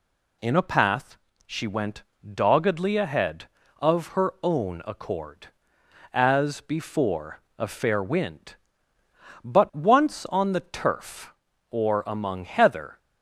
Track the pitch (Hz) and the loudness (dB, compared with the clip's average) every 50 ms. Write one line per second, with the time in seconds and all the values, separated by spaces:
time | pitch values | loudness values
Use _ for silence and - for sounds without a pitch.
0 | _ _ _ _ _ _ _ _ - 117 131 180 - - - 151 110 98 101 135 | _ _ _ _ _ _ _ _ -2 2 2 2 0 2 2 4 4 4 2 -2
1 | - - - _ _ _ _ _ _ _ - - 123 107 98 110 104 104 104 - | -6 -14 -20 _ _ _ _ _ _ _ -8 -6 -6 -4 -4 -4 -4 -4 -6 -10
2 | - _ _ _ - 107 101 - 104 101 123 156 160 196 175 156 180 202 208 208 | -20 _ _ _ -18 -12 -2 2 6 6 6 6 4 0 -2 0 -4 -2 -2 -2
3 | 202 143 135 127 98 80 78 80 - _ _ _ _ _ _ _ 143 156 170 175 | -2 0 0 0 0 0 -4 -10 -18 _ _ _ _ _ _ _ 2 2 2 2
4 | 156 - - 190 190 185 - _ - 175 170 139 104 92 87 85 82 107 104 _ | -2 -4 -2 -2 -2 -2 -2 _ -2 0 0 0 -2 -2 -6 -8 -8 -10 -12 _
5 | - - 101 82 78 76 73 _ - - _ _ _ _ _ _ _ _ _ - | -6 -6 -6 -6 -6 -12 -16 _ -20 -20 _ _ _ _ _ _ _ _ _ -20
6 | - - - 127 127 131 135 139 143 147 139 - _ - 147 165 - - - 160 | -20 -4 0 2 2 4 4 2 0 -2 -6 -10 _ -6 -6 -6 -6 -4 -2 0
7 | 135 104 87 78 76 78 - - _ _ _ - 113 101 - - - 117 107 104 | 0 0 0 -4 -6 -12 -18 -20 _ _ _ -8 -8 -8 -6 -2 0 0 0 0
8 | 98 95 143 185 156 90 78 71 _ - - _ _ _ _ _ _ _ _ _ | -2 -2 -2 -2 -2 -4 -8 -14 _ -20 -20 _ _ _ _ _ _ _ _ _
9 | _ _ _ _ - - - - - 120 123 185 214 - - 156 147 202 240 277 | _ _ _ _ -20 -20 -20 -16 -14 2 4 4 4 4 -2 0 4 6 6 6
10 | 302 285 - - - - - 190 196 196 190 175 - _ - - - 135 78 - | 6 2 -2 -8 -10 -4 -2 0 0 0 0 -2 -4 _ -14 -2 -2 -2 -2 -2
11 | - - - - - - _ _ _ _ _ _ _ _ - 117 110 107 104 104 | -10 -16 -16 -18 -18 -20 _ _ _ _ _ _ _ _ -4 -2 0 0 0 0
12 | - 110 107 107 104 98 92 92 90 - - - 240 175 - 80 76 60 - _ | -2 -4 -6 -4 -4 -6 -6 -6 -10 -6 4 4 4 4 4 0 -12 -12 -18 _
13 | _ _ _ _ | _ _ _ _